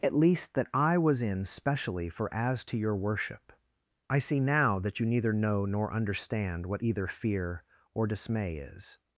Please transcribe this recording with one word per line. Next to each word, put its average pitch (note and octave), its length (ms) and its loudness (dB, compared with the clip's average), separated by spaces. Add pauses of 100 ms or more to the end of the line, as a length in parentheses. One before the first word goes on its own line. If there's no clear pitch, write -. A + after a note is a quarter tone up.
at C#3+ 100 0
least E3 420 4
that C3 180 2
I D#3 240 4
was D#3 240 4
in; G2 240 0
specially F#2+ 640 -2
for - 260 -4
as A#2+ 320 -2
to A#2+ 120 -4
your G#2+ 180 0
worship - 560 -4 (580)
I C#3 80 2
see C#3 220 2
now C3+ 400 2
that G2+ 200 -4
you A2+ 60 2
neither A2+ 260 2
know G#2+ 340 2
nor G#2 280 -2
understand F#2+ 720 -2
what G2 160 -4
either G2+ 280 0
fear F2+ 560 -2 (300)
or A2 120 0
dismay G#2 520 -2
is." C#2+ 400 -12 (220)